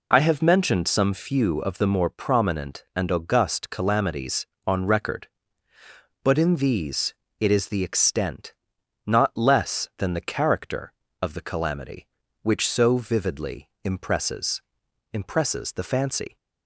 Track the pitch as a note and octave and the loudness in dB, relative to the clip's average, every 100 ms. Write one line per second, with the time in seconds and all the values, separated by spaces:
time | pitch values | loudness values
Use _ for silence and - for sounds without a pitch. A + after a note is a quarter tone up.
0 | _ C3 D#3 D3+ D#3+ F#3 - F#2+ E2+ - | _ 4 4 4 4 4 4 0 2 2
1 | G2+ F#2+ - C#3 G#2 D2 F#2+ - G2 G2 | 0 -2 -4 0 2 0 -4 0 0 2
2 | F2 - - B2 G2+ D#2 C#2+ - _ - | 0 -2 0 2 2 -2 -6 -12 _ -4
3 | F2+ F2+ E2+ B2 F#2+ - - - F#2+ G#2 | -2 -2 2 0 2 -4 -8 -4 0 0
4 | F#2+ D2 C2 - - _ - F#2+ F#2 G#2+ | 0 -4 -6 -8 -8 _ -2 -2 2 0
5 | - A2 - _ _ _ _ _ - - | 0 -8 -12 _ _ _ _ _ -20 -20
6 | _ _ C3+ C3+ E3 E3 C#3 A2+ D2 - | _ _ 2 4 4 2 2 0 -2 -4
7 | - _ _ _ G#2+ G2+ - G2+ F2+ - | -6 _ _ _ 2 2 2 -4 -2 0
8 | - - F#2 - - _ _ _ _ _ | 0 0 -2 -6 -16 _ _ _ _ _
9 | - A#2 C3 - A#2 C3 F#2 - - - | 0 2 2 2 2 2 0 -8 -10 -4
10 | F#2 F2 - - D3+ G2+ - - - _ | -2 -2 -4 -2 0 0 -2 -8 -8 _
11 | _ _ E2+ D#2 - E2 D#2+ D2 B1+ - | _ _ -6 -6 -8 -4 -4 -4 -10 -14
12 | _ _ _ _ G#2+ G#2+ - - A#2+ B2+ | _ _ _ _ -2 0 0 2 4 2
13 | A2+ A2+ F#2 C#2+ C#2+ B1 - _ F#2+ F#2 | 0 0 0 -4 -8 -8 -14 _ -4 -4
14 | - F2 - - - - _ _ _ _ | -2 -2 -2 -6 -6 -8 _ _ _ _
15 | _ G#2+ - D#3+ D3+ B1+ - - F2+ B2+ | _ -8 -2 -2 -2 -4 -6 -8 -2 -2
16 | C3+ - - _ _ _ | -2 -4 -8 _ _ _